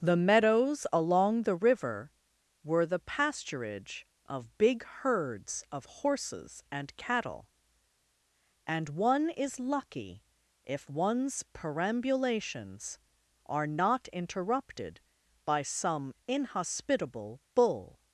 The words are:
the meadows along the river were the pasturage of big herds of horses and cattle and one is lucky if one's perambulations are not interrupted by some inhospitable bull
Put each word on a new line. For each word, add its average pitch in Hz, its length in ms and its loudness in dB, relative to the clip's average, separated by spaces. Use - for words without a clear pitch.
the 175 140 4
meadows 220 720 6
along 185 520 4
the 208 120 2
river 151 560 2
were 165 240 2
the 180 100 0
pasturage 127 1040 -4
of 123 320 -8
big 226 260 4
herds 147 880 -4
of 143 140 -8
horses - 800 -4
and 143 240 -8
cattle 135 540 -4
and 160 220 -2
one 247 400 2
is 277 320 -4
lucky 143 640 -6
if 135 240 -8
one's 220 540 -2
perambulations 208 1500 -4
are 151 220 -2
not 180 420 2
interrupted 180 920 -4
by 151 160 2
some 143 540 -4
inhospitable 160 1160 -4
bull 175 460 2